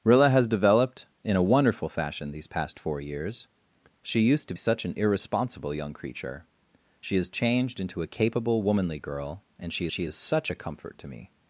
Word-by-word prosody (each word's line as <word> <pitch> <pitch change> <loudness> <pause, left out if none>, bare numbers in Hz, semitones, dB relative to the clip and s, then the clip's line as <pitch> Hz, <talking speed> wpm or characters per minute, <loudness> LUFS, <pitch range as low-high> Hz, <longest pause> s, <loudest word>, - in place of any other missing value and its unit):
"'Rilla 125 +5 +8
has 130 -2 +5
developed 110 +4 +4 0.2
in 105 - 0
a 90 - +4
wonderful 120 - +4
fashion 75 -2 -5
these 75 +2 -10
past - - -5
four 75 -2 -4
years. 70 +1 -6 0.5
She 115 - 0
used 140 +7 +4
to 90 - -6
such 115 +5 +1
an - - -4
irresponsible 105 -5 0
young 75 -1 -6
creature. 60 - -10 0.6
She 95 - -2
has 90 -1 0
changed 125 +2 0
into 95 -2 -5
a 80 - -4
capable, 115 +2 0
womanly 95 -7 0
girl 70 +6 -8 0.2
and 85 -1 -8
she 85 - -1
she 90 - -2
is 80 -1 -4
such 155 - +2
a - - -4
comfort - - -12
to - - -14
me. 65 - -15
100 Hz, 190 wpm, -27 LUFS, 75-120 Hz, 0.6 s, Rilla